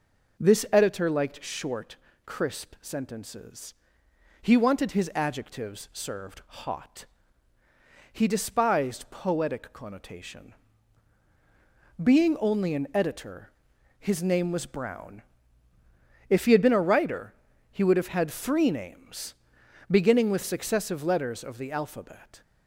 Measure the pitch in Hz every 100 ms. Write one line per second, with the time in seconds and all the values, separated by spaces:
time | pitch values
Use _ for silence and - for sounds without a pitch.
0 | _ _ _ _ 165 214 - 208 202 -
1 | 170 147 143 - - - 147 117 - -
2 | _ _ - - 151 - - - - 143
3 | 131 113 104 107 - - - _ _ _
4 | _ _ _ _ - 240 233 277 247 196
5 | 175 - 147 131 110 - 107 101 - -
6 | - 101 95 - - - - 85 - -
7 | - _ _ _ _ _ _ _ _ -
8 | - - 220 208 - - 233 175 131 117
9 | - - 190 160 156 123 - - 110 95
10 | - 87 - 98 - - _ _ _ _
11 | _ _ _ _ _ _ _ _ _ -
12 | 170 277 339 302 208 208 185 143 139 202
13 | 170 - 110 90 - _ _ _ _ _
14 | - 170 185 180 175 170 - 143 120 87
15 | - 101 _ _ _ _ _ _ _ _
16 | _ _ - 190 233 226 247 220 170 240
17 | 294 101 - _ _ _ _ - 190 185
18 | 175 180 160 - - 311 294 139 87 -
19 | - - - _ _ _ _ - - 196
20 | 180 240 220 190 - 170 - 220 - 165
21 | 151 180 127 113 - 117 131 151 147 120
22 | - - - - _ _